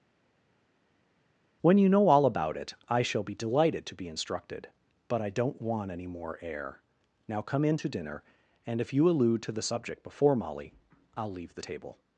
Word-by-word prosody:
When 175 Hz, +5 st, +7 dB
you 195 Hz, -1 st, +7 dB
know 200 Hz, -1 st, +7 dB
all 140 Hz, -3 st, +8 dB
about 85 Hz, -11 st, 0 dB
it, -, -, -9 dB
I 120 Hz, +1 st, +2 dB
shall 110 Hz, -3 st, -1 dB
be 105 Hz, -, -9 dB
delighted 140 Hz, +9 st, +1 dB
to -, -, -10 dB
be 95 Hz, -, -10 dB
instructed. 80 Hz, -2 st, -7 dB, 0.4 s
But 120 Hz, -2 st, -1 dB
I 105 Hz, -, -3 dB
don't 120 Hz, +7 st, -3 dB
want 110 Hz, -4 st, -4 dB
any 90 Hz, +1 st, -10 dB
more 85 Hz, -2 st, -10 dB
air. -, -, -9 dB, 0.5 s
Now 105 Hz, -1 st, -4 dB
come 140 Hz, +6 st, -1 dB
in 155 Hz, +1 st, +2 dB
to 160 Hz, -, -5 dB
dinner, 75 Hz, -, -8 dB, 0.4 s
and 115 Hz, 0 st, -3 dB
if 120 Hz, -, -4 dB
you 150 Hz, +6 st, +5 dB
allude 120 Hz, -9 st, +3 dB
to 115 Hz, -, -6 dB
the 110 Hz, -, -6 dB
subject 120 Hz, 0 st, -5 dB
before 145 Hz, 0 st, +3 dB
Molly, 75 Hz, -, -7 dB, 0.4 s
I'll 110 Hz, -3 st, -6 dB
leave 90 Hz, -2 st, -13 dB
the -, -, -12 dB
table." -, -, -11 dB
115 Hz, 185 wpm, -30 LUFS, 95-140 Hz, 0.5 s, all